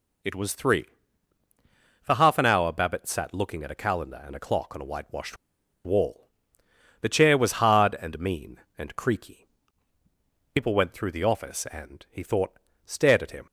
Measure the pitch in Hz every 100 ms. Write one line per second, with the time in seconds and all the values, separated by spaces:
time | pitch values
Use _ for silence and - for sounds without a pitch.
0 | _ _ 98 90 101 - 135 95 - _
1 | _ _ _ _ _ _ _ _ _ _
2 | - 117 156 - 123 98 85 78 87 -
3 | - - - 95 98 85 71 - 110 90
4 | 71 64 73 69 - 92 - 76 67 73
5 | - 73 - - _ _ _ _ 90 101
6 | 76 - _ _ _ _ _ _ _ _
7 | 110 - 156 143 113 - 113 107 101 -
8 | 82 78 92 82 67 62 _ - 76 -
9 | - 107 - - _ _ _ _ _ _
10 | _ _ _ _ _ 143 120 101 90 -
11 | 101 80 98 110 - - - 82 69 69
12 | - - 87 104 92 _ _ _ _ -
13 | 147 117 - 69 -